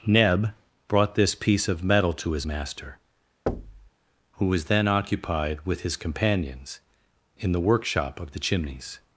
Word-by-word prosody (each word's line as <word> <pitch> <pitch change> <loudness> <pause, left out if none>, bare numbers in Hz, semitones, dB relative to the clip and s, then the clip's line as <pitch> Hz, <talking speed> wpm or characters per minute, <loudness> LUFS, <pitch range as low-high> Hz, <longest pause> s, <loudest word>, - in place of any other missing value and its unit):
Neb 105 -1 +5 0.3
brought 105 0 +3
this 105 -2 +4
piece 105 -2 +2
of 90 -3 -2
metal 95 -2 +4
to 85 +1 -4
his 75 -1 -3
master, 75 -2 -7 1.4
who 100 - +1
was 90 -4 +1
then 105 +4 +3
occupied 90 -7 -1
with - - -3
his - - -2
companions 80 -8 -2 0.6
in 90 - -2
the 90 - +1
workshop 115 +5 +1
of - - -11
the - - -9
Chimneys. 70 -9 -3
95 Hz, 145 wpm, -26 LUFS, 75-105 Hz, 1.4 s, Neb